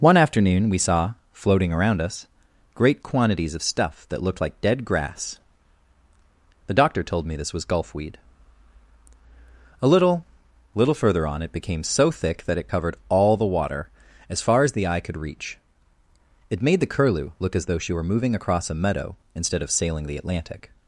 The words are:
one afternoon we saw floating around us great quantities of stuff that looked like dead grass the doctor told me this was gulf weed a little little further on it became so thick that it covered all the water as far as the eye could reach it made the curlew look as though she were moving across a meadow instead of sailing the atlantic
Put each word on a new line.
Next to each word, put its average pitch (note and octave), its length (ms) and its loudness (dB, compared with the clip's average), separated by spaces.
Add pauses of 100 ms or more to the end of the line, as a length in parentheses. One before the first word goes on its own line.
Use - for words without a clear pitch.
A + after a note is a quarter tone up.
one E3+ 160 8
afternoon G#2+ 540 4
we F#2 80 0
saw F2 340 2 (180)
floating F#2+ 400 2
around F2+ 300 2
us F2 240 -6 (480)
great C3+ 300 2
quantities G2 500 0
of E2 80 -8
stuff - 480 -4
that E2+ 140 -4
looked F2+ 180 -2
like D2+ 180 -4
dead A#2+ 240 0
grass D#2+ 540 -4 (1300)
the - 80 -6
doctor A2+ 300 2
told E2 240 -2
me D#2+ 80 -4
this D2 180 -8
was E2 160 -6
gulf E2+ 240 -2
weed D2+ 240 -10 (1600)
a B2+ 60 -2
little F3 400 4 (480)
little B2+ 220 2
further F2 320 2
on D2+ 160 -4
it D#2+ 80 -10
became D#2+ 320 -6
so - 260 2
thick - 360 -4
that E2+ 120 -2
it E2+ 100 -6
covered E2+ 300 -4 (140)
all G2+ 260 4
the G#2+ 100 -2
water D2 440 -4 (400)
as F#2 120 -6
far A#2+ 220 2
as C#3+ 80 0
the G2 160 -2
eye F2 140 0
could - 160 -10
reach - 420 -12 (880)
it G2 140 -4
made E3+ 160 4
the - 160 -2
curlew G2 460 0
look F2+ 120 -2
as F2+ 120 0
though F2 140 -2
she - 120 -6
were E2+ 180 -2
moving A#2 260 0
across F2+ 360 -2
a D#2+ 40 -4
meadow E2+ 420 -4 (180)
instead E2+ 260 -4
of D2 100 -6
sailing D#2+ 360 -2
the D2 100 -8
atlantic - 540 -8 (160)